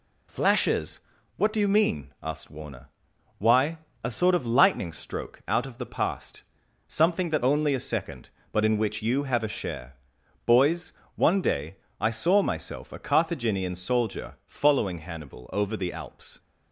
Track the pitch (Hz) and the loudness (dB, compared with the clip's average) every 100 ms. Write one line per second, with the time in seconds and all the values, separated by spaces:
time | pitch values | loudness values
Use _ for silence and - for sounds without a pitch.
0 | _ _ _ - 170 202 - 101 78 - | _ _ _ -2 0 2 2 0 -2 -10
1 | _ _ _ - 214 214 202 202 185 76 | _ _ _ -2 0 2 2 4 2 -2
2 | 67 _ 76 80 - 76 76 62 - _ | -8 _ -6 -6 -8 -8 -8 -10 -16 _
3 | _ _ _ _ 107 127 147 165 _ _ | _ _ _ _ 4 4 2 -6 _ _
4 | 123 - 180 175 120 120 190 - 87 - | -6 2 2 2 2 4 4 2 -6 -8
5 | - 85 64 - - 110 127 117 120 - | -6 -6 -6 -10 -2 -2 -2 -8 -8 -2
6 | 101 67 - - _ _ _ _ _ - | -2 -2 -12 -18 _ _ _ _ _ 2
7 | 170 175 175 147 123 147 151 135 - 107 | 2 2 -2 2 2 2 0 0 0 -2
8 | 87 65 - _ _ 107 107 107 107 - | -4 -12 -14 _ _ 2 2 4 2 0
9 | 107 135 135 120 107 - 90 71 62 - | 0 0 2 0 -2 -4 -6 -6 -10 -18
10 | _ _ _ _ - 120 143 170 - _ | _ _ _ _ 4 4 4 0 -8 _
11 | _ - 139 196 123 76 76 - _ _ | _ 0 2 2 0 0 -4 -12 _ _
12 | 113 - 170 202 160 80 - 65 62 78 | -2 0 2 4 2 -2 -4 -6 -8 -12
13 | - 147 170 147 113 95 92 90 - 123 | 0 0 2 -2 0 0 -2 -4 0 0
14 | 113 76 58 - _ - 147 139 101 85 | 0 -4 -10 -14 _ 2 2 4 0 -4
15 | 87 82 73 64 62 101 101 104 90 82 | -6 -8 -10 -12 -6 -2 0 -2 -4 -4
16 | 71 - - - _ _ _ | -10 -12 -12 -12 _ _ _